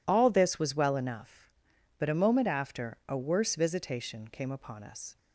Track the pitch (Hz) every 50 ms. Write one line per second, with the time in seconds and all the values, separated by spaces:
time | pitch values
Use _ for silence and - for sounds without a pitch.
0 | _ - 185 220 247 254 196 196 185 180 - - 160 139 139 156 147 139 139 135
1 | 127 127 120 107 107 - - - - _ _ _ _ _ _ _ _ _ _ _
2 | 151 143 151 165 190 220 240 262 254 202 147 139 139 - - - 120 113 - _
3 | _ - 139 135 127 147 170 202 220 - - 156 165 165 170 185 - - 135 120
4 | - - - 113 110 110 - - 135 131 135 131 - - 113 107 104 - 110 -
5 | - - - _ _ _